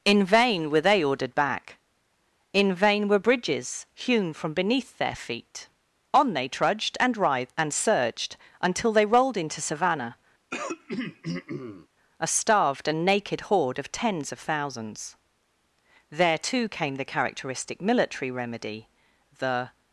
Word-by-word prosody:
In 205 0 +6
vain 200 -6 +4
were 155 0 +4
they 200 +1 +5
ordered 135 -3 -2
back, 145 -3 -1 0.8
in 195 0 +4
vain 205 +2 +3
were 205 0 +4
bridges 240 +5 0
hewn 215 -10 0
from 155 +1 -7
beneath 235 +7 0
their - - -2
feet; - - -10 0.5
on 260 -7 +6
they 125 - -1
trudged 210 +10 0
and 250 -2 +3
writhed 125 -9 0
and 155 -3 0
surged, - - +1 0.2
until 185 +6 +1
they 215 -1 +6
rolled 245 +3 +4
into 160 -2 -4
Savannah, 155 -8 -1 2.0
a - - -3
starved 140 +1 +3
and 160 +2 0
naked 195 -2 0
horde 130 -11 +2
of 140 -1 -8
tens 195 - -3
of 125 - -11
thousands. 140 -9 -6 0.9
There 165 +1 +3
too 235 +7 -1
came 155 -7 -4
the 135 - -5
characteristic 130 +1 -5
military 185 - 0
remedy: 115 -3 -8 0.5
"The 125 -1 -3
170 Hz, 130 wpm, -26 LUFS, 135-210 Hz, 2.0 s, In